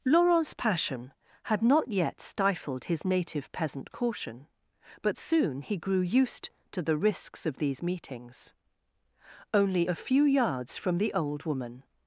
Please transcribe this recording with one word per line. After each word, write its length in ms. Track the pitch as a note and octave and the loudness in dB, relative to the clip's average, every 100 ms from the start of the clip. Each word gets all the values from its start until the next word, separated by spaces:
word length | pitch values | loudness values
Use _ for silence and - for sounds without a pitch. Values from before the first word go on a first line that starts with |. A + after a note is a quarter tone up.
Laurent's 520 | C4 E4 F4 E4+ D#4 | 6 6 6 4 2
passion 580 | - A#3 E3+ - B2 B2+ _ _ _ | -2 0 0 -2 -6 -8 _ _ _
had 180 | - G#3+ | -2 2
not 300 | A3+ D4 - | 6 4 4
yet 280 | G3 D#3 - | 0 0 -2
stifled 680 | - - G3 F3+ - C3 | -10 0 0 0 -4 -6
his 200 | - E3 | -2 -2
native 460 | F#3 F#3 F3 D3+ - | 0 0 0 -4 -6
peasant 400 | - D#3+ - - | -4 -4 -4 -12
caution, 560 | - A#3+ A3 - A#2+ C#3 _ _ _ - - | -4 -4 -2 -8 -10 -18 _ _ _ -20 -4
but 140 | G#3 - | -4 -2
soon 440 | - E4 G3+ C3 | 0 2 2 -2
he 160 | - F#3+ | -4 -4
grew 240 | F#3+ F#3+ | 0 0
used 480 | F3+ A#3+ B3+ - - _ _ | 4 2 2 -2 -12 _ _
to 100 | - | -4
the 160 | D#3 D3+ | 0 2
risks 480 | G#3 - - - | 0 -2 -10 -6
of 120 | E3 C3 | -6 -2
these 260 | C#3+ C3 | -2 -2
meetings, 680 | E3+ F3+ - A#2+ A#2+ - - _ _ _ _ _ _ _ - - - | -4 -4 -8 -12 -12 -14 -14 _ _ _ _ _ _ _ -20 -20 -2
only 340 | G3+ G3 F#3 | 0 2 2
a 100 | F3 | 0
few 280 | E3+ - C4 | -2 0 4
yards 540 | D4 C#4 A3 C3 B2 - | 4 4 2 -2 -6 -4
from 220 | F#3+ F3 | -2 0
the 140 | E3 | 0
old 340 | F#3 D3 D3 D#3+ | 0 -2 -4 -4
woman. 380 | C3+ A#2+ B2 _ _ | -4 -6 -12 _ _